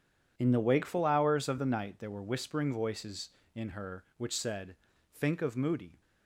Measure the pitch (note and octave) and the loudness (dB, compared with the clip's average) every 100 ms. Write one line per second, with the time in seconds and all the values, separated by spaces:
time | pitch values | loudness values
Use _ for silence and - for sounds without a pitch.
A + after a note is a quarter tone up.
0 | _ _ _ _ B2 B2 A2 C#3 D#3 F3+ | _ _ _ _ 4 6 6 4 4 0
1 | D#3 D3 D3 D3 C#3 C3 C3+ A#2 G2+ - | 2 4 4 2 0 -2 0 0 -2 -8
2 | G#2 G2+ G2+ B2+ - D3+ D3 A#2 A2 G#2+ | -8 -6 -4 -4 -2 -2 -2 0 -2 -4
3 | G#2+ F#2+ - _ _ A2+ A2 F#2+ F#2+ F#2 | -8 -10 -12 _ _ -8 -8 -6 -8 -10
4 | _ _ A#2+ - A#2+ G#2 F#2+ F#2 _ _ | _ _ -6 -2 -4 -4 -8 -16 _ _
5 | _ - C#3+ E3+ D3+ A#2 C3+ A#2+ F2+ - | _ -2 0 0 -2 0 0 -2 -6 -18
6 | _ _ | _ _